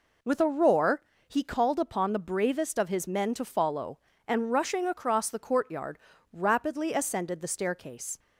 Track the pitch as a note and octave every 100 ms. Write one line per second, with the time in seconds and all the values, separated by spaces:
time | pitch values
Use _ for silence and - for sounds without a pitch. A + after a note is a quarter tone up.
0 | _ _ A#3+ C#4 D#4+ C#4+ E4 E3 E3 D4
1 | _ _ _ C#4+ - - A#3+ D4 D#4+ G3+
2 | F#3+ G#3+ F3 F#3 A3 C4+ D#4 - F3+ F#3+
3 | F#3 G3 G3+ A#3+ B3 - D#3+ D3 F2 C#3
4 | _ _ - A#3 A3+ B3+ E4 F#4 F4+ F4+
5 | B3+ A3 - A3+ - B3+ - D#3 C3+ D3+
6 | - - _ E3+ G3 A#3 G3+ B3 D#4 F#3
7 | - G3 F3 F3 E3+ - F#3 F3 C#3+ A#2+
8 | - - _